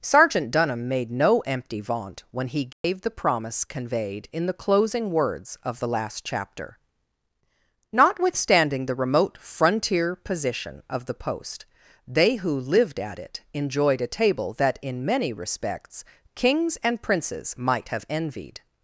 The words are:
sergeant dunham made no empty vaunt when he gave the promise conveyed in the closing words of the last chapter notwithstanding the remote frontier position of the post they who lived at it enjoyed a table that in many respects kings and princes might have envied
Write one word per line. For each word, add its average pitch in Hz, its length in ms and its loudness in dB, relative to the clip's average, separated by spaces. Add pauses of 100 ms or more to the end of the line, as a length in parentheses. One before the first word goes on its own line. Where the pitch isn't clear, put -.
sergeant 285 460 6
dunham 127 380 2
made 127 240 0
no 160 300 4
empty 127 380 -4
vaunt 104 520 -4
when 127 160 -4
he 135 180 -2
gave 175 360 -4
the 226 100 -2
promise 117 520 -2
conveyed 113 720 -4
in 165 140 -4
the 180 80 -2
closing 208 580 0
words 110 520 0
of 117 160 -4
the 123 80 -2
last 110 360 -4
chapter - 540 -8 (1120)
notwithstanding 214 960 4
the 127 100 -2
remote 131 440 2
frontier 175 760 0
position 131 720 -6
of 127 200 -6
the - 80 -6
post - 500 -8 (440)
they 170 280 4
who 170 220 -2
lived 156 400 2
at 101 200 -8
it - 220 -14 (120)
enjoyed 143 480 0
a 123 60 -2
table 131 460 0
that 135 280 0
in 127 240 -6
many 196 280 0
respects - 720 -8 (300)
kings 311 480 0
and 233 200 -2
princes 101 540 -4
might 123 320 -2
have 113 220 -6
envied 139 520 -6 (240)